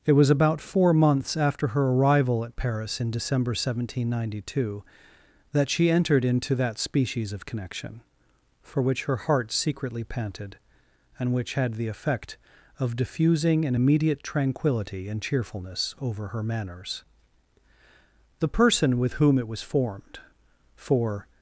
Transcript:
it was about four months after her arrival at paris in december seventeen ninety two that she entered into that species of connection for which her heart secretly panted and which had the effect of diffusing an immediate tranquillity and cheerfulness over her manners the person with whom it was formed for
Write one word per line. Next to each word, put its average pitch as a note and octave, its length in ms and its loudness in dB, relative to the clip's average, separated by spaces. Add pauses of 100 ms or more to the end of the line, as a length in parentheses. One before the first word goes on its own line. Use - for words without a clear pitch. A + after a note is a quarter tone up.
it D3+ 80 6
was C#3 160 8
about D3+ 320 4
four F3+ 320 4
months D3+ 440 4
after D3 300 0
her C3+ 220 0
arrival C3 540 4
at A#2 120 -10
paris A2 440 -4
in A#2 120 -2
december A#2+ 420 -2
seventeen A#2+ 560 -4
ninety A2+ 440 -4
two G#2 300 -2 (720)
that C#3+ 160 0
she E3+ 220 2
entered D#3+ 340 2
into B2 300 0
that A#2+ 240 -4
species A#2+ 520 -2
of G#2 140 -10
connection G#2+ 560 -10 (640)
for - 180 -4
which C3 220 0
her C3+ 140 -2
heart B2+ 340 0
secretly A#2+ 520 -4
panted G#2 540 -8 (600)
and B2 140 0
which B2 220 -4
had B2 200 0
the A2+ 140 -4
effect - 500 -6 (420)
of A#2+ 160 -2
diffusing D#3+ 720 2
an B2+ 100 0
immediate D3 480 2
tranquillity B2 840 -2
and G#2+ 140 -6
cheerfulness G2 760 -6
over A2 280 -6
her G#2+ 160 -6
manners G2+ 580 -6 (1400)
the D#3+ 100 0
person D#3+ 500 4
with B2 160 0
whom D3 240 6
it A#2 100 -2
was A2 140 -10
formed A#2 580 -4 (560)
for A2+ 520 -2 (140)